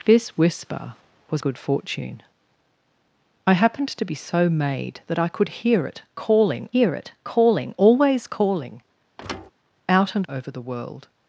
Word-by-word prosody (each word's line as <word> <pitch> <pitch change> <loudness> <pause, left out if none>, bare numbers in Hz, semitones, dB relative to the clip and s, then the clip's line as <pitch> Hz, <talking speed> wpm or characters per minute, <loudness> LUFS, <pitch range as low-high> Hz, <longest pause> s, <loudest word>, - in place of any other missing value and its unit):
This 230 +2 +6
whisper 160 - -2 0.3
was 155 -1 -4
good 140 -4 -3
fortune. 140 - -5 1.3
I 190 - +7
happened 230 +9 +2
to 225 - -5
be 155 - -6
so 175 +5 0
made 145 -5 -3
that 165 0 -2
I 165 - +1
could 205 +4 -3
hear 230 - +2
it - - -10
calling 220 -1 +1
hear 250 -1 +3
it - - -11
calling, 230 -3 +2
always 245 +6 +5
calling, 180 - -2 1.1
out 190 +2 +3
and 200 -2 0
over 135 0 -8
the 130 -2 -11
world. 120 -1 -10
185 Hz, 145 wpm, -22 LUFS, 145-225 Hz, 1.3 s, I